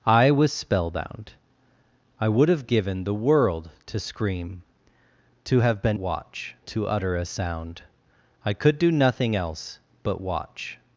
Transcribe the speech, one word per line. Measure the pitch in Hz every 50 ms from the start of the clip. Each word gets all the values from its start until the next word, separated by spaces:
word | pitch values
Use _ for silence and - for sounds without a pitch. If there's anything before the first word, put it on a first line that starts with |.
| _
I | 113 110 117 127 139
was | 147 139 151 147
spellbound. | - - - _ 107 92 85 85 85 82 - - - 113 107 - - _ _ _ _ _ _ _ _ _ _ _ _ _ _ _ _ _
I | 113
would | 110 107 117 147 160
have | 180 151 123
given | - 120 110 92 98 95 95 90
the | 101 104
world | 104 110 135 156 151 127 98 85 82 82 82 - _ _
to | - - 107
scream, | - - - - 110 101 92 90 87 87 92 90 _ _ _ _ _ _ _ _ _ _ _ _ _ _ _ _ _
to | - 131 123
have | 117 120 110 98 -
been | 113 107
watch | 101 92 90 82 - - _ - - - - - _
to | _ - - 113 104
utter | 95 107 104 92 92 90
a | 87 87
sound. | - - - 92 87 85 82 82 82 85 - - _ _ _ _ _ _ _ _ _ _ _ -
I | 110
could | 104 - - 151 151 147
do | 170 170
nothing | 165 147 135 127 120 - 131 113 110
else | 98 87 82 80 - - - - _ _ _ _ _ _
but | 107 95 82
watch. | 95 92 87 78 - - _ - - - - _ _ _ _